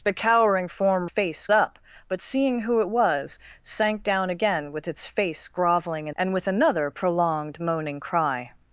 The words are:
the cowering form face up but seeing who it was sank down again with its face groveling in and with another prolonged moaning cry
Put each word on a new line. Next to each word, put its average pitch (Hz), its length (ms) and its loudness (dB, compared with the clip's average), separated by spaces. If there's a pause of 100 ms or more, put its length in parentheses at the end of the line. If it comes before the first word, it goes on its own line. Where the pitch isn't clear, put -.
the 202 100 0
cowering 214 540 2
form 190 420 0
face 175 460 -2
up 208 260 4 (300)
but 185 120 -4
seeing 262 420 0
who 226 200 0
it 190 80 0
was 170 480 0 (240)
sank 214 420 -2
down 190 280 0
again 175 400 0
with 151 160 -8
its 156 180 -4
face 180 420 -2
groveling 170 600 0
in 147 100 -8
and 185 160 -2
with 185 160 0
another 190 420 2
prolonged 165 680 -2
moaning 156 440 -4
cry 139 500 -2 (220)